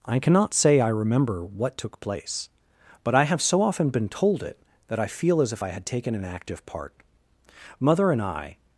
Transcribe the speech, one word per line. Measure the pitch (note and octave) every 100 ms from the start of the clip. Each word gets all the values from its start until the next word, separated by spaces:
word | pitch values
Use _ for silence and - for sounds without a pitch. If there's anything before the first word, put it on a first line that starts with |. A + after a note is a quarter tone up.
"I | - B2
cannot | D#3 F#3 G#3
say | - D3+ C#3+
I | A2+
remember | A2 A2 B2 B2+ F#2
what | F2 G2+ B2+ -
took | A2 -
place, | G#2 G2 - - - _ _ _ _ -
but | -
I | B2+
have | D3 E3+
so | - F#3
often | G#3+ - D3+
been | B2+ G#2+
told | - G3 G3
it | D2+ - _ _ _
that | A2
I | A2+
feel | - E3 E3
as | B2
if | A2
I | F#2+
had | F2
taken | - A#2+ B2
an | A2
active | F#2 F2+ - E2+
part. | - E2 D2 _ _ _ _ _ _ - - -
Mother | C3+ E3 G3
and | B2+
I | G2 D2+ D2 - _